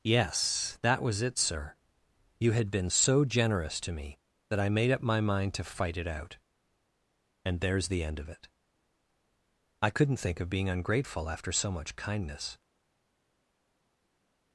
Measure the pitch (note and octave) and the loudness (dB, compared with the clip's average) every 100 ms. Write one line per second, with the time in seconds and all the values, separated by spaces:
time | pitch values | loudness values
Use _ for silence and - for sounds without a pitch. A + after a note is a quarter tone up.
0 | A2 A#2+ A#2+ - - - - - A#2 B2+ | 4 4 2 0 -2 -2 -6 0 2 2
1 | B2 G#2 B2 - - D#2+ D2+ - _ _ | 0 0 -2 0 -2 -2 -8 -14 _ _
2 | _ _ _ _ A#2 A2 G#2 G2 F2+ - | _ _ _ _ 2 2 0 0 2 2
3 | - C3+ C#3+ B2 A2+ G2+ D#2 - - D#2+ | 4 4 4 4 2 2 -2 -6 -6 -6
4 | C#2+ - _ _ _ G2+ G2+ G#2+ B2 C3 | -10 -14 _ _ _ 0 2 2 2 2
5 | A2+ A2 G#2+ G2 G2 - - - F2+ F2 | 2 2 2 2 0 -2 -8 -2 -2 -2
6 | E2+ D2+ - - _ _ _ _ _ _ | -4 -6 -10 -18 _ _ _ _ _ _
7 | _ _ _ _ F#2 F2+ F#2 F#2+ F2+ F#2 | _ _ _ _ -4 0 0 0 0 -2
8 | D#2 D2+ D2 D#2 - _ _ _ _ _ | -2 -6 -10 -14 -20 _ _ _ _ _
9 | _ _ _ _ _ _ _ _ G#2+ - | _ _ _ _ _ _ _ _ 0 2
10 | C#3+ B2+ F2+ F2 F2+ F#2+ F#2+ F2+ F2 A2+ | 2 2 -2 -2 -2 0 0 0 0 0
11 | C#3+ F2 D#2+ D#2+ - - G#2 F2 D2+ - | -2 -6 -6 -6 -4 -2 -2 -4 -8 -8
12 | - G#2 E2+ D2 - - _ _ _ _ | -4 -4 -4 -8 -10 -12 _ _ _ _
13 | _ _ _ _ _ _ _ _ _ _ | _ _ _ _ _ _ _ _ _ _
14 | _ _ _ _ _ | _ _ _ _ _